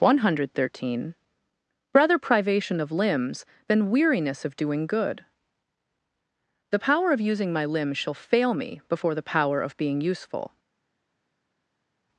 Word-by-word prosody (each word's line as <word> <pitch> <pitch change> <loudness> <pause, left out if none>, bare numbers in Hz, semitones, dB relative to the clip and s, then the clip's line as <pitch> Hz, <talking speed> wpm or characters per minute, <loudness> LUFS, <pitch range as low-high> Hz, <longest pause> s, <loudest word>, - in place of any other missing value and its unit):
One 260 +1 +7
hundred 155 - 0
thirteen, 130 +3 -3 0.8
Rather 310 +6 +7
privation 205 - +1
of 155 0 -4
limbs 160 -8 -1 0.2
than 215 -2 +3
weariness 225 - +2
of 150 -3 -6
doing 150 +1 -2
good. 215 +4 -2 1.5
The 205 - +2
power 320 - +3
of 275 - +2
using 210 -4 -1
my 155 -2 0
limbs 150 -2 -2
shall 150 - -3
fail 240 - +2
me 250 -2 -7
before 170 -1 0
the 155 - -4
power 145 -3 +1
of 135 - -6
being 145 -2 -1
useful. 175 +1 -5
170 Hz, 135 wpm, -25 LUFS, 150-220 Hz, 1.5 s, One